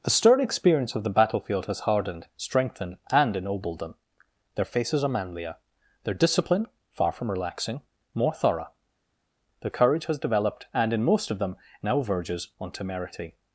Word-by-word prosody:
The - - +2
stern 245 +4 +8
experience 160 - +3
of 110 - -2
the 110 - -1
battlefield 110 +2 +2
has - - -4
hardened, 100 -6 -1
strengthened 105 -8 -2
and 130 -8 +5
ennobled 95 -3 -4
them. 80 0 -8 0.6
Their - - 0
faces 120 +5 0
are 140 - +1
manlier; 85 -8 -5 0.5
their - - -2
discipline, 175 +5 +3 0.3
far - - +1
from 120 - -6
relaxing, 90 -3 -4 0.3
more - - +2
thorough; - - 0 0.9
their - - -4
courage 150 +6 +3
has 155 -3 -1
developed, 105 -4 -1
and, 115 0 +2
in 115 0 +1
most 215 - +3
of 105 - -3
them, 95 -2 -3 0.3
now 145 +3 +1
verges 90 -6 -3
on - - -9
temerity. 90 -3 -7
110 Hz, 160 wpm, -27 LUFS, 90-140 Hz, 0.9 s, stern